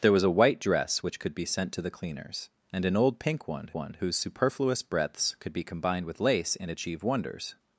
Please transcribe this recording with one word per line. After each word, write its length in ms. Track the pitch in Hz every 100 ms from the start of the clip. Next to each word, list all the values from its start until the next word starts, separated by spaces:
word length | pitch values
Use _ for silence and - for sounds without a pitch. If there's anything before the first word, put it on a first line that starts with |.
There 100 | 107
was 120 | 98
a 80 | 95
white 280 | 87 127 -
dress 400 | 101 82 65 -
which 220 | 87 -
could 140 | 92
be 100 | 78
sent 300 | 82 - 92
to 80 | -
the 80 | 87
cleaner's, 580 | - 87 73 - - - _ _
and 140 | 95 92
an 100 | 98
old 240 | 131 120
pink 280 | 156 156 -
one 240 | 73 -
one 240 | 80 76 -
whose 180 | 92 -
superfluous 640 | 92 - 127 - 131 127
breadths 540 | - 87 76 - - -
could 140 | 92
be 100 | 87
combined 440 | 82 85 90 90 82
with 120 | 82
lace 360 | 117 110 82
and 160 | - 87
achieve 320 | 82 - 82
wonders. 520 | 104 131 73 - - - _